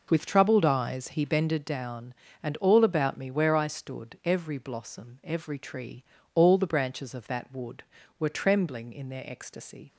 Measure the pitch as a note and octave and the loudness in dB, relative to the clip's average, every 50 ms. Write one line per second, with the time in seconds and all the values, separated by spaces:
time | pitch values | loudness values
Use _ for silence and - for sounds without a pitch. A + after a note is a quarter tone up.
0 | _ - E3 D#3 - - - G3 F#3+ G3 A3 G#3+ E3 D3+ C#3 C3 A#2+ B2 B2+ C3 | _ 2 2 2 2 4 6 6 6 8 6 6 6 4 4 2 0 -2 -4 -6
1 | B2+ - - D#3 C#3+ C3+ D#3 D3+ D#3+ D#3+ D#3+ D#3 C#3+ - D3 C3 B2+ B2 A#2+ A#2 | -8 -6 -4 -4 -2 2 2 2 2 2 0 -2 -2 -4 -6 -4 -4 -6 -8 -8
2 | A#2+ B2 A#2+ _ _ - - _ - D3+ C#3+ - - F#3+ G#3 A3+ A3+ G3+ E3 D#3 | -10 -14 -18 _ _ -20 -20 _ -6 -6 -4 0 4 4 6 6 4 4 2 2
3 | C#3 C3+ - - C3+ C3 C3 D3+ D#3 D#3 D#3 D#3 D3+ D3 - - _ - C3 A#2+ | 0 0 -2 -4 -10 -4 0 2 2 4 4 2 2 -2 -6 -10 _ -10 -10 -10
4 | A2+ A2+ - - _ E3+ F3+ F3+ E3 D#3 D3 C3 - C#3 B2 A2+ A2 - - - | -10 -14 -18 -6 _ 0 0 0 -2 -6 -8 -8 -6 -8 -8 -8 -8 -12 -16 -16
5 | A2+ A#2+ B2 C3+ - D#3+ E3 E3 - - D3 C3+ - - - C3+ B2 A2+ A#2 B2+ | -16 -16 -18 -18 -8 -6 -6 -6 -4 -6 -8 -8 -8 -10 -10 -10 -10 -10 -12 -16
6 | _ _ _ _ _ _ _ E3 E3+ F3 F#3 F#3 F#3 E3 - D3 C3 B2+ B2+ - | _ _ _ _ _ _ _ 6 8 8 6 6 2 0 2 0 0 0 -4 -8
7 | C#3 A#2+ - B2 - - B2+ B2 - _ C3 C3 B2 A#2 B2 - - _ _ - | -12 -10 -10 -12 -6 -4 -6 -6 -6 _ -10 -10 -8 -8 -10 -14 -20 _ _ -20
8 | - _ _ _ D#3 D3 - - - F#3+ G3+ G3+ F#3 D3 C3+ A#2 A#2 A#2+ A2+ - | -20 _ _ _ -4 -4 -2 0 2 2 4 4 2 -2 -4 -10 -10 -10 -12 -12
9 | C3+ C3 C3 C3 - - B2+ _ - - - - - - - - C#3 C#3+ _ | -10 -10 -10 -10 -10 -12 -14 _ -14 -16 -16 -16 -16 -14 -16 -18 -18 -18 _